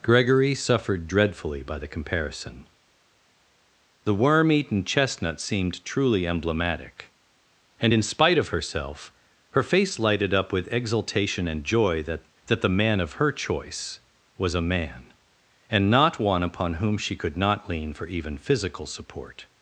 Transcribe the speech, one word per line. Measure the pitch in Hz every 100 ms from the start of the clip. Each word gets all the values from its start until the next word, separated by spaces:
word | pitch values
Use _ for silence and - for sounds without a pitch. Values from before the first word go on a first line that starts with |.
Gregory | - 123 123 131 139
suffered | 135 - 117 - 95
dreadfully | 82 95 104 90 80 71
by | 67 76
the | 73
comparison. | 85 80 87 73 - - 76 - _ _ _ _ _ _ _ _ _ _ _ _ _
The | 107
worm | 98 135 156 160
eaten | 151 135 104
chestnut | 90 - 135 - 85 78
seemed | - 104 92 -
truly | - - 135 104 87
emblematic, | 85 82 80 87 80 71 - - _ _ _ _ _ _ _
and | 113
in | 113
spite | 104 - 160 165
of | 110
herself | 85 - 80 69 76 - _ _ _ _
her | 139
face | 120 185 196 -
lighted | 110 104 98
up | 95 92
with | 92 85
exultation | 120 120 110 - 107 98 - 87
and | 78 73
joy | 113 101 80
that | 78 80 _ _ -
that | 113
the | 101
man | 92 110 104
of | 85
her | - 151
choice | - - 76 71 - - - _ _ _ -
was | 92
a | 87
man, | 85 92 78 62 - _ _ _ _ _ _
and | 104 98
not | 123 156 -
one | 104 90
upon | 87 - 87
whom | 82 107 101
she | - 90
could | - 78
not | 98 101 -
lean | 82 78
for | 76 82
even | 90 80 71
physical | - 131 92 - 76
support. | - 76 80 62 - - _